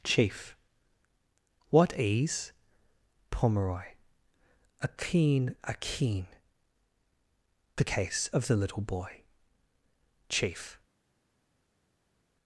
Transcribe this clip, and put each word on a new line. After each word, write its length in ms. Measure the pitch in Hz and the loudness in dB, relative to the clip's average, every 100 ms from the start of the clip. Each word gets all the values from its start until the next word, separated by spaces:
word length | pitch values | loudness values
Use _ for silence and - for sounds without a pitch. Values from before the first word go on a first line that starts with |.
Chief." 520 | - - 107 - - - _ _ _ _ _ _ _ _ _ _ _ | 2 2 2 0 -16 -20 _ _ _ _ _ _ _ _ _ _ _
What 280 | 151 180 - | 4 6 2
ease?" 520 | 104 107 156 - - _ _ _ _ _ _ _ _ | 0 2 0 -4 -8 _ _ _ _ _ _ _ _
Pomeroy. 640 | - 120 104 95 90 - - _ _ _ _ _ _ _ _ | 0 2 2 0 -4 -10 -20 _ _ _ _ _ _ _ _
a 60 | - | -8
keen 680 | - - 175 151 139 131 - | -6 0 4 4 4 0 -4
a 100 | - | -8
keen 520 | - - - 127 98 90 - _ _ _ _ _ _ _ _ _ _ _ _ _ | -8 -6 -2 0 -2 -6 -16 _ _ _ _ _ _ _ _ _ _ _ _ _
The 80 | - | -4
case 480 | - - 92 - - | -2 -2 -2 -4 -2
of 140 | 147 - | -2 2
the 100 | 110 | 0
little 260 | 98 - | 0 -4
boy." 400 | 101 92 92 - _ _ _ _ _ _ _ _ _ _ _ | -4 -6 -6 -14 _ _ _ _ _ _ _ _ _ _ _
Chief. 500 | - 104 87 - - _ _ _ _ _ _ _ _ _ _ _ _ _ _ _ _ | -4 -4 -6 -16 -20 _ _ _ _ _ _ _ _ _ _ _ _ _ _ _ _